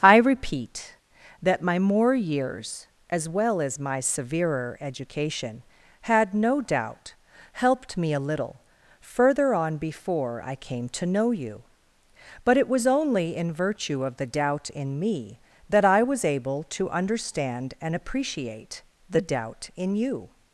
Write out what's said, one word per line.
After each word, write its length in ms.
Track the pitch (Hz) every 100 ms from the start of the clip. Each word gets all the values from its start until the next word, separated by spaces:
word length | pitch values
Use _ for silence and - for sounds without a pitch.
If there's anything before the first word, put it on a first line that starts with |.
I 120 | 196
repeat, 800 | 220 247 254 - 143 113 - - - _ _ - -
that 180 | 175 185
my 160 | 175 175
more 380 | 196 202 233
years, 720 | 262 180 143 135 - - - - _ _
as 180 | 175 160
well 320 | 180 233 190
as 180 | 139 139
my 200 | 139 135
severer 760 | 127 - 123 165 175 139 120 -
education, 840 | 143 127 135 151 151 - 120 117 - _ _ _
had, 320 | - 220 214
no 260 | 208 226 285
doubt, 540 | 233 139 113 - - - _ - -
helped 440 | - 254 262 - -
me 140 | 165
a 80 | 143
little 440 | 139 151 123 - _ _ _ _
further 540 | - - 254 277 277
on 240 | 190 160 156
before 640 | 160 - - 170 127 117
I 120 | -
came 340 | 135 - 123 123
to 160 | -
know 240 | 180 196 233
you; 360 | 220 120 107 - _ _ _ _ _ - -
but 140 | - 254
it 100 | 254
was 200 | 254 240
only 480 | 277 311 214 165
in 180 | 147 170
virtue 500 | 160 190 208 - 139
of 140 | 131 123
the 80 |
doubt 460 | 131 147 143 147 -
in 260 | - 135 139
me 420 | 208 180 104 110 _ _ -
that 160 | 208
I 160 | 202 196
was 240 | 247 277
able 400 | 160 139 127 143 -
to 180 | - 185
understand 840 | 175 190 226 - - 135 123 131 -
and 120 | 160
appreciate 880 | 170 - 262 269 - 120 110 - - _ _ -
the 100 | -
doubt 480 | 180 131 113 - - -
in 200 | 185 202
you. 340 | 254 196 - _ _